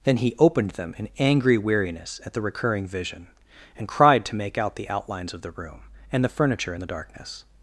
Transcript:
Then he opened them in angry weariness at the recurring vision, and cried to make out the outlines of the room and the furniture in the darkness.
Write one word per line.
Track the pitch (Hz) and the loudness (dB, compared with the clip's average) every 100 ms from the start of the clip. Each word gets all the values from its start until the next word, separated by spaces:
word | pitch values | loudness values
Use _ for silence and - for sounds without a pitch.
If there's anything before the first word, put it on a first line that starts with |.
Then | - 123 | 2 2
he | 120 - | 0 6
opened | 165 151 101 | 6 6 -2
them | - 85 - | -4 -10 -8
in | 107 - | -10 0
angry | 139 143 127 113 | 2 4 4 4
weariness | 107 107 92 82 - - | 4 2 0 -4 -12 -12
at | 107 | -8
the | 117 | -4
recurring | 104 - 120 104 95 | -4 -2 -2 -2 -2
vision, | 92 90 - 87 _ _ - - - | -6 -6 -10 -18 _ _ -20 -20 -12
and | 110 | -10
cried | - 147 127 | 6 6 6
to | - | 2
make | 104 101 113 | -6 -4 -2
out | 104 | -4
the | - 104 | -6 -6
outlines | 101 - 95 90 | -6 -4 -8 -8
of | 87 | -8
the | 87 | -10
room | - 80 - - - - | -10 -12 -14 -20 -20 -4
and | 131 | 0
the | 127 | 0
furniture | - 143 113 - | 2 0 2 -4
in | 87 | -6
the | 92 | -6
darkness. | 80 - - - - - _ | -8 -10 -16 -16 -16 -20 _